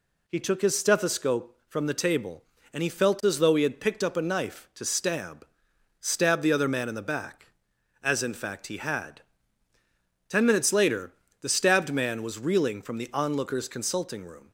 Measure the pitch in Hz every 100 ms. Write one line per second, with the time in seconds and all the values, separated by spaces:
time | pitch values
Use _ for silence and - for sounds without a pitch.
0 | _ _ _ 170 - 190 202 - - 208
1 | 175 - 139 120 - _ _ 156 147 143
2 | 175 156 98 82 _ _ _ 143 165 -
3 | 196 196 208 147 165 160 147 123 220 -
4 | 185 175 160 185 113 - - - 117 -
5 | 185 160 92 76 - _ _ _ _ _
6 | - - 170 165 156 147 139 131 120 110
7 | 104 147 95 - _ _ _ _ _ _
8 | 139 131 127 104 104 98 - 104 151 139
9 | 82 - _ _ _ _ _ _ _ _
10 | _ _ _ 196 233 208 143 202 185 107
11 | 90 _ _ _ 139 - 185 190 151 139
12 | 123 113 113 107 135 196 135 104 - 113
13 | 120 135 147 143 127 131 120 - 120 180
14 | 170 110 90 73 67